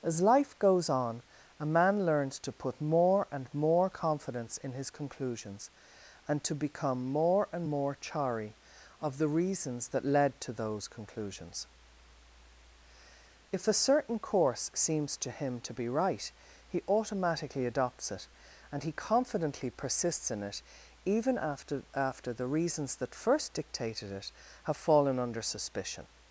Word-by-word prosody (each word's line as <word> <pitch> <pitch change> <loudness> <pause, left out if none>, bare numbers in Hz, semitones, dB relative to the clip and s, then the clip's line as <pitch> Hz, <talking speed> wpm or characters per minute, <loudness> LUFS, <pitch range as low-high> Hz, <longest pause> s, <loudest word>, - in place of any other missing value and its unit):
As 165 0 +1
life 255 +8 +6
goes 185 -5 +5
on, 120 -4 0 0.4
a 150 - -5
man 180 +6 +5
learns 145 -4 +2
to - - -6
put 130 +3 -7
more 175 +6 +5
and 130 -4 -8
more 165 +6 +4
confidence 140 -9 -3
in 135 - -9
his 135 +1 -5
conclusions, 125 -9 -8 0.6
and 150 0 0
to 160 - +2
become 140 -3 -2
more 165 +10 +3
and 170 -2 -4
more 140 -1 -1
chary 120 -7 -4 0.4
of 150 -3 -3
the 155 0 +2
reasons 155 -7 0
that - - -2
led 140 -1 +4
to 125 - -6
those 110 -2 -5
conclusions. 100 -6 -9 1.9
If 190 +2 -3
a 215 - +6
certain 235 +1 +5
course 195 -3 +2
seems 150 -3 +2
to 125 - -3
him 125 -4 -5
to - - -7
be 120 0 -4
right, - - 0 0.4
he 175 - -2
automatically 175 - 0
adopts 125 +1 -1
it, - - -9 0.4
and 145 0 -6
he 160 0 -4
confidently 160 - 0
persists 170 +5 +1
in 105 - -4
it 100 0 -6 0.5
even 230 +6 +2
after 145 -2 -4
after 130 -2 -2
the 125 +2 -4
reasons 155 -2 0
that 125 - -6
first 275 +6 +2
dictated 110 -8 -5
it 95 0 -8 0.3
have - - -1
fallen 140 -4 +5
under 120 -2 -3
suspicion. - - -4
145 Hz, 145 wpm, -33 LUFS, 125-170 Hz, 1.9 s, life